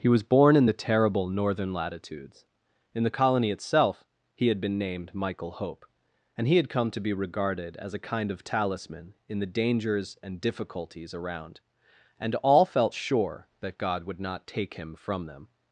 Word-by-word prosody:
He - - +2
was 120 -3 +6
born 140 +6 +8
in 140 -4 +8
the 110 - +6
terrible 110 -4 +2
northern 100 -1 -1
latitudes, 80 -4 -9 0.5
in 115 0 0
the 115 - +2
colony 130 -3 +3
itself, 100 - +2 0.3
he 120 - +2
had 110 -3 +2
been 100 +1 -2
named 90 -3 -5
Michael 95 -3 -5
Hope, - - -8 0.5
and 115 +1 -1
he 170 - +6
had 175 - +4
come 120 -3 0
to 110 - -6
be 105 0 -1
regarded 95 -2 -3
as - - -10
a - - -8
kind 110 -3 -2
of 90 - -11
talisman 95 -4 -4 0.2
in 105 -1 -5
the 100 - -2
dangers 110 -1 -1
and 95 -2 -10
difficulties 85 -7 -6
around, 85 -2 -9 0.6
and 115 +1 -3
all 140 +5 +7
felt 185 - +2
sure - - -2
that 95 -2 -9
God 90 -4 -3
would 95 -1 -9
not 95 -1 -7
take 105 -3 -5
him 80 -2 -11
from 95 0 -6
them. 75 - -17
100 Hz, 185 wpm, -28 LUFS, 90-115 Hz, 0.6 s, born